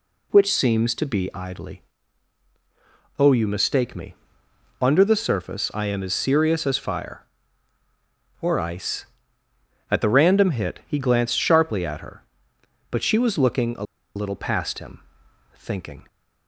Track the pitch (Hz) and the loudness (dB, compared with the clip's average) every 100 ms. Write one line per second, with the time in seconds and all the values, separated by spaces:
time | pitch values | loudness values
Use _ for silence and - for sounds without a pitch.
0 | _ _ _ 202 202 - 123 113 117 - | _ _ _ 4 6 0 2 2 0 -2
1 | 139 98 92 95 92 90 85 87 _ _ | -2 -2 -4 -6 -10 -10 -10 -12 _ _
2 | _ _ _ _ _ _ _ _ _ _ | _ _ _ _ _ _ _ _ _ _
3 | _ - 143 127 104 101 - 135 123 87 | _ 2 4 4 2 -2 0 0 -2 -6
4 | 80 - _ _ _ _ _ _ 127 156 | -12 -16 _ _ _ _ _ _ 2 4
5 | 196 214 - 98 - 92 - 107 104 98 | 4 2 0 -2 -2 -8 -6 -4 -2 -2
6 | 95 - - 143 156 160 139 - - 87 | -4 -4 0 2 2 0 -2 -4 -4 -6
7 | 82 - _ _ _ _ _ _ _ _ | -6 -14 _ _ _ _ _ _ _ _
8 | _ _ _ _ 170 143 85 90 - - | _ _ _ _ -2 -2 -2 -6 -8 -10
9 | - _ _ _ _ _ _ _ _ 107 | -12 _ _ _ _ _ _ _ _ 0
10 | 107 127 165 196 190 120 92 - _ 147 | 4 4 4 4 2 0 -4 -6 _ -2
11 | 127 120 117 - - 160 160 104 82 73 | 2 2 2 -2 2 2 2 -2 -2 -6
12 | - - _ _ _ _ _ _ _ 120 | -12 -18 _ _ _ _ _ _ _ -4
13 | - 220 247 165 127 - 120 117 104 _ | 0 0 0 2 2 2 -2 -4 -10 _
14 | _ 101 101 101 - 101 82 - 67 - | _ -6 -4 -4 -2 -2 -2 -10 -12 -16
15 | - _ _ _ _ _ - 98 - 71 | -20 _ _ _ _ _ -6 -6 -6 -16
16 | - _ _ _ | -18 _ _ _